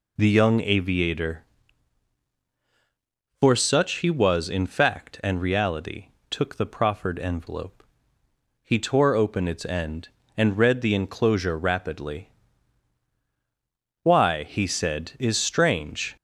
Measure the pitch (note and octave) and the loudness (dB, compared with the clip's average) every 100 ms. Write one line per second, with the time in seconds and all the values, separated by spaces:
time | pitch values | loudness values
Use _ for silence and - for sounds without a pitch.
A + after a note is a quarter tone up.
0 | _ - G#2 G#2 A2 A2+ G2+ G2+ F2+ F2+ | _ 0 4 6 4 2 0 -2 0 -2
1 | E2+ D#2+ D#2+ E2 _ _ _ _ _ _ | -2 -2 -6 -8 _ _ _ _ _ _
2 | _ _ _ _ _ _ _ _ _ _ | _ _ _ _ _ _ _ _ _ _
3 | _ _ _ _ C3+ B2 - C#3+ F#3 - | _ _ _ _ 4 4 2 0 0 -2
4 | E3+ D#3 G2 F2 E2 F#2+ F#2 - C#3+ - | -2 2 2 2 -2 -2 -2 2 0 0
5 | - - G2+ F2+ F2+ G2 G2+ D#2+ D#2+ - | -18 -8 -4 -2 -2 0 0 -4 -8 -14
6 | - _ _ - C#3 - G2+ - A2 G#2 | -18 _ _ -6 -6 -4 -8 -2 -2 -2
7 | F#2 E2+ F2+ E2+ E2 E2 E2 _ _ _ | -6 -4 -4 -6 -8 -12 -12 _ _ _
8 | _ _ _ _ _ _ _ A#2 - C3+ | _ _ _ _ _ _ _ -2 0 2
9 | C#3+ A2 G#2+ G2+ F2 E2 - F2 D#2+ D#2+ | 4 2 0 0 -4 -4 -6 -4 -4 -8
10 | - _ _ - A2 G2 A#2+ B2+ A#2 G2+ | -12 _ _ 0 0 4 2 4 0 0
11 | F#2 - A#2 G#2 F2+ D#2+ F2+ F2+ E2+ E2 | -2 0 0 2 -2 -2 -2 -2 -6 -10
12 | D2+ D2+ - _ _ _ _ _ _ _ | -10 -10 -14 _ _ _ _ _ _ _
13 | _ _ _ _ _ _ _ _ _ _ | _ _ _ _ _ _ _ _ _ _
14 | E3 F3 F#2+ D#2 D2 - F#2+ - E2+ D#2 | 2 4 4 0 -6 -4 -4 -2 -4 -4
15 | E2 - B2 G#2+ - - E3 F2+ D2+ - | -8 -4 -2 -2 -2 0 0 0 -6 -10
16 | - - | -12 -10